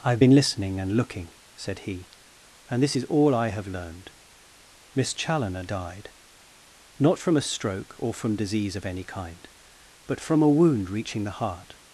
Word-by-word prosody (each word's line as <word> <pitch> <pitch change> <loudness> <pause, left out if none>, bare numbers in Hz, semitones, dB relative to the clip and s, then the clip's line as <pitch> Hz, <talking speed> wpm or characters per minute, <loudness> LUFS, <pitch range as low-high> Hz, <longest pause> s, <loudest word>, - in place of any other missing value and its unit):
"I've 120 -3 +1
been 130 0 +9
listening 100 -9 +3
and 95 +3 -2
looking," 95 -8 -3 0.2
said - - -8
he, 90 -3 -10 0.6
"and 120 +1 -1
this 145 -1 +2
is 130 - 0
all 150 -3 +4
I 115 0 +1
have 105 -1 -7
learned. 90 -1 -11 0.8
Miss 130 -3 0
Challoner 115 - -2
died, 90 0 -9 0.9
not - - +5
from - - +1
a - - +2
stroke 95 +1 -4
or 115 -3 -4
from 110 -3 -3
disease 105 -1 -3
of 100 - -8
any 95 -1 -7
kind, 85 -3 -12 0.6
but - - -4
from 155 -1 +3
a 150 - +7
wound 145 - +5
reaching 110 +1 -5
the 100 -1 -8
heart. - - -7
105 Hz, 170 wpm, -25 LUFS, 95-130 Hz, 0.9 s, been